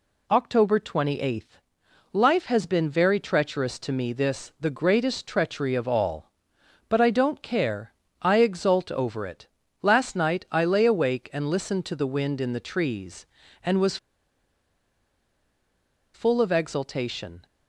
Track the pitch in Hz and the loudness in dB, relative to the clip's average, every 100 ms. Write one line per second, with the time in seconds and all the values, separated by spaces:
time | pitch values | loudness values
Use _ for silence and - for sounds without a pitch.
0 | _ _ _ 226 - 233 208 214 - 156 | _ _ _ 0 2 2 4 2 0 -2
1 | 143 143 139 110 - _ _ _ _ _ | -2 -2 -2 -4 -8 _ _ _ _ _
2 | _ 190 247 349 - 240 165 180 160 156 | _ 2 4 2 2 -2 2 0 0 2
3 | 180 202 - 160 147 - 127 - - 131 | 2 2 0 0 0 -4 -4 -6 -4 -2
4 | 123 120 135 131 - _ 156 131 170 220 | -2 0 -2 -2 -12 _ -6 -2 0 2
5 | 254 - - 202 160 - 135 127 120 117 | 0 -6 -4 -2 -2 -2 -2 -2 0 0
6 | 95 78 _ _ _ _ _ _ _ 226 | 0 -4 _ _ _ _ _ _ _ 2
7 | 240 226 277 - - 233 127 104 110 _ | 4 4 0 -2 -4 -2 0 -2 -10 _
8 | _ _ 175 214 233 175 202 185 - - | _ _ 2 4 4 2 2 2 0 -4
9 | 123 107 95 82 - _ _ _ 196 233 | -4 -4 -8 -10 -20 _ _ _ 2 2
10 | 262 185 156 180 - 160 170 196 226 196 | 2 -2 0 -2 -2 0 2 4 4 4
11 | 131 127 - 147 147 185 - 196 - 147 | 0 -2 -6 -6 -2 -2 -2 -6 -4 -4
12 | 139 139 139 135 127 120 - 185 156 107 | -2 -2 -2 -2 -4 -4 -6 -2 -2 -4
13 | 92 - - _ - _ 175 190 190 - | -10 -16 -20 _ -20 _ -2 2 2 -2
14 | _ _ _ _ _ _ _ _ _ _ | _ _ _ _ _ _ _ _ _ _
15 | _ _ _ _ _ _ _ _ _ _ | _ _ _ _ _ _ _ _ _ _
16 | _ _ 226 240 214 165 156 147 131 147 | _ _ 0 2 2 2 0 -6 -4 -4
17 | 123 - 95 87 _ _ | -4 -6 -12 -16 _ _